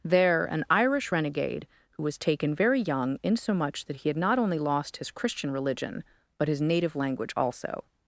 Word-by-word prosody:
There 180 -1 +5
an 155 -1 -3
Irish 260 0 +4
renegade, 155 -5 -1 0.2
who 155 - -9
was 150 -1 -2
taken 150 -1 0
very 245 - +4
young, 135 - -1
insomuch 195 -9 0
that 150 - -7
he 145 +3 -2
had 150 - -1
not 220 +9 +3
only 190 -9 +1
lost 145 -1 -1
his - - -8
Christian 235 - -3
religion, 135 -1 -4 0.3
but 150 - 0
his 150 -1 0
native 165 +1 +1
language 135 -2 -3
also. - - -2
155 Hz, 180 wpm, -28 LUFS, 145-185 Hz, 0.3 s, There